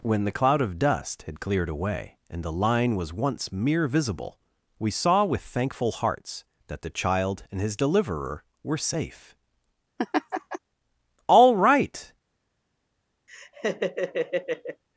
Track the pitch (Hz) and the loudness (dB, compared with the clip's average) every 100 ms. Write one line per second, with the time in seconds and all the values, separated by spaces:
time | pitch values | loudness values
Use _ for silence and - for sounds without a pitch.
0 | 117 107 101 - 131 147 113 87 143 87 | 0 0 0 2 2 2 0 0 0 0
1 | - - - 78 - 98 80 76 95 69 | -4 -12 -12 -8 -2 -2 -2 -4 -4 -4
2 | 52 _ _ 85 80 82 107 120 123 101 | -8 _ _ -8 -6 0 0 2 2 0
3 | 82 90 139 117 - 95 127 160 147 143 | -4 -2 -4 -4 -8 -2 0 0 0 0
4 | 127 87 53 _ _ _ _ _ 110 - | -2 -4 -8 _ _ _ _ _ -4 0
5 | 175 190 208 123 - 123 135 - 120 - | 2 4 2 0 -2 -4 -4 -2 -4 0
6 | 110 73 - - _ _ - 76 80 - | -2 -2 -10 -16 _ _ -12 -10 -8 -4
7 | 92 95 95 95 - 98 107 107 143 190 | 0 2 0 -4 -6 -4 -4 -2 2 2
8 | 160 78 67 76 _ _ - 151 - 165 | 0 -4 -6 -8 _ _ -6 -4 -4 -4
9 | 69 - - _ _ _ _ _ _ _ | -6 -10 -20 _ _ _ _ _ _ _
10 | - 392 - 359 _ - _ _ _ _ | -2 -2 -2 -10 _ -16 _ _ _ _
11 | _ _ - 190 254 208 208 285 - - | _ _ 6 8 8 8 4 4 2 -6
12 | - _ _ _ _ _ _ _ _ _ | -18 _ _ _ _ _ _ _ _ _
13 | _ _ _ - - - 220 - 190 - | _ _ _ -20 -20 -4 -4 -2 -4 -2
14 | 180 180 160 175 - 156 - - _ | -4 -2 -2 -2 -2 -6 -6 -14 _